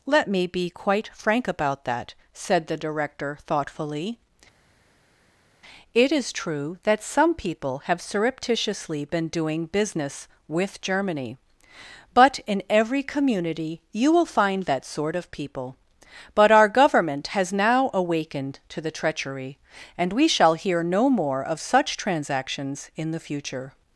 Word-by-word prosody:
"Let 300 +1 +4
me 185 -2 0
be 180 -1 -4
quite 200 +4 -1
frank 220 +3 0
about 140 -6 -2
that," 120 -1 -5 0.2
said 175 -5 0
the 160 - -5
director 150 -2 -5
thoughtfully. 155 +7 -4 1.7
"It 245 +4 +6
is 290 -8 0
true 155 +1 -6
that 215 0 +2
some 310 +7 +3
people 145 - -6
have 175 +3 -2
surreptitiously 220 - -2
been 165 +2 -3
doing 160 0 -3
business 165 -6 -3 0.2
with 180 +6 -3
Germany. 175 - -3 0.8
But 260 +2 +8
in 200 -2 -2
every 225 +6 +3
community 170 - -2
you 265 +9 +3
will 345 -1 +6
find 200 - +1
that 130 - -1
sort 155 +3 -4
of 175 - -8
people. 135 -3 -10 0.6
But 210 0 +8
our 215 -1 +9
Government 210 - +3
has 190 -2 0
now 235 +6 +3
awakened 155 -7 -3
to - - -9
the 160 -1 -5
treachery, 135 -4 -5 0.4
and 180 +2 -1
we 305 +8 +4
shall 165 - +6
hear 170 +1 -1
no 190 +10 +2
more 140 - 0
of 160 +1 -4
such 260 - +2
transactions 140 - -4
in 160 -1 -5
the 165 - -5
future." 140 -4 -8
175 Hz, 140 wpm, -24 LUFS, 150-215 Hz, 1.7 s, our